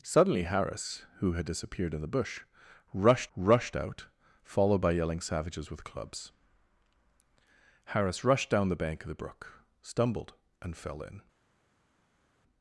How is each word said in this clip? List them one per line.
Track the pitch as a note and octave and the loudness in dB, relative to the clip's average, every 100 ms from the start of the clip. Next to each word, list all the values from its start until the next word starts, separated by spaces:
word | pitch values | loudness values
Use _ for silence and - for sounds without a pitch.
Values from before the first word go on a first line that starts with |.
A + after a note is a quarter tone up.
Suddenly | - D3 F#3+ A2+ | 4 4 6 2
Harris, | F2 G2 E2+ - - - - - | 0 0 0 -4 -10 -12 -14 -2
who | F#2+ | 0
had | E2+ | 0
disappeared | E2+ E2 - - F2 | -4 -6 -8 -4 -4
in | D#2 | -4
the | D#2 | -2
bush, | C3+ - - - _ - - _ | -4 -4 -8 -16 _ -20 -20 _
rushed | F#2+ G2+ - - - | 4 6 6 0 -2
rushed | F#2 A#2+ - | 4 4 4
out | C#2 G2+ - - _ _ _ | -6 -6 -10 -18 _ _ _
followed | - - G2+ G2 | -6 2 4 4
by | F2+ | 4
yelling | E2+ D#2+ E2 | 2 0 -2
savages | - E2 E2 D#2+ D2 | -4 -4 -4 -8 -10
with | D#2 | -12
clubs. | - - G#1+ - - _ _ _ _ _ _ _ _ _ _ _ _ _ _ _ - | -12 -12 -12 -12 -16 _ _ _ _ _ _ _ _ _ _ _ _ _ _ _ -4
Harris | A2 G2 - | 0 0 2
rushed | B2 C3+ - | 2 2 4
down | G#2+ F#2+ | 2 2
the | E2+ | 0
bank | D#2+ D#2+ | -2 -4
of | - | -8
the | |
brook, | D#2 - - - - _ _ | -10 -10 -12 -20 -20 _ _
stumbled, | - - A#2+ G#2+ - - _ _ | -6 0 0 0 -8 -18 _ _
and | F2+ D#2+ | -10 -8
fell | - D2 | -10 -10
in. | G#1+ G#2 _ _ _ _ _ _ _ _ _ _ _ _ _ _ | -12 -14 _ _ _ _ _ _ _ _ _ _ _ _ _ _